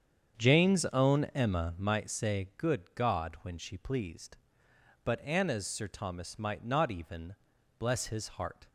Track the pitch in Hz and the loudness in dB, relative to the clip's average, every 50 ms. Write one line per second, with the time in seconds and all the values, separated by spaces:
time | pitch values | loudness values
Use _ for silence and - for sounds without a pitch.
0 | _ _ _ _ _ _ _ - 117 123 143 165 180 190 196 175 - - - 131 | _ _ _ _ _ _ _ 2 6 8 8 8 8 6 4 4 2 0 4 4
1 | 131 135 139 147 143 - - 143 123 107 92 85 82 85 82 87 98 104 107 107 | 6 6 6 4 2 0 0 0 0 2 2 0 0 -2 -4 -2 0 0 0 0
2 | - - - - 117 107 101 98 95 92 _ - - 165 147 98 85 _ _ - | -2 -6 -6 -4 -2 0 0 -2 -4 -6 _ -4 0 0 0 -2 -4 _ _ -2
3 | 120 117 101 85 80 78 76 - - 90 87 82 - - 95 90 _ - 135 131 | 0 2 2 0 -2 -4 -8 -10 -10 -10 -10 -10 -10 -12 -12 -12 _ -4 -4 -2
4 | 104 85 78 - - - - _ _ _ _ _ _ _ _ _ _ _ _ _ | -2 -4 -10 -14 -18 -20 -20 _ _ _ _ _ _ _ _ _ _ _ _ _
5 | _ 120 117 113 - 139 156 185 196 170 123 104 92 - - - 110 92 - - | _ -2 -2 -2 -2 -2 0 0 0 0 -2 -2 -4 -6 -6 -6 -8 -8 -6 -6
6 | 107 92 87 90 87 - - - 107 107 104 - - 117 131 151 165 139 101 85 | -6 -6 -6 -6 -10 -12 -10 -6 -4 -4 -4 -4 -4 -2 0 0 0 0 -2 -8
7 | 82 _ 90 82 82 85 104 _ _ _ _ _ _ _ _ _ 113 120 127 - | -8 _ -10 -10 -10 -12 -14 _ _ _ _ _ _ _ _ _ -2 -2 0 -2
8 | - - 113 110 - - - - 92 85 - _ - _ | -2 -6 -6 -6 -6 -8 -8 -6 -6 -6 -6 _ -20 _